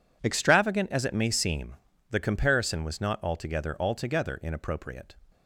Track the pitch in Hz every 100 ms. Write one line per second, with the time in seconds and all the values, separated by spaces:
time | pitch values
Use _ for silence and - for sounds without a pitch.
0 | _ _ 117 - - 170 214 202 190 135
1 | 127 104 113 - 95 73 60 65 _ _
2 | _ 107 110 104 143 131 107 82 78 -
3 | 101 107 90 82 78 80 76 - 95 117
4 | 123 156 - 65 82 78 - 78 - 64
5 | - - - _